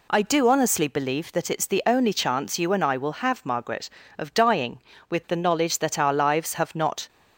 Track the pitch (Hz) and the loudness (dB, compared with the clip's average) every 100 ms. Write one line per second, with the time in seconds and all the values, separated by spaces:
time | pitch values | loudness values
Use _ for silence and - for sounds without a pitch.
0 | _ 208 208 285 240 277 247 - 147 147 | _ 0 2 4 4 4 2 2 0 0
1 | 131 135 170 175 - - - 196 - 247 | -2 -4 -2 -4 -4 -6 0 0 2 2
2 | 233 - 147 127 151 - 170 196 151 131 | 2 0 -2 -2 -4 -4 0 0 0 0
3 | 143 147 254 247 139 120 117 113 - - | -4 -4 -4 -4 -4 -6 -4 -8 -10 -18
4 | - - 151 - 233 196 123 131 _ - | -20 -12 -4 2 2 2 -2 -10 _ -20
5 | _ 170 - 170 175 165 165 - 156 - | _ -6 -2 -2 0 0 0 -2 -4 0
6 | 143 143 143 151 160 - 160 160 156 - | 0 2 2 0 -4 -4 -4 -2 -2 -4
7 | - _ _ | -14 _ _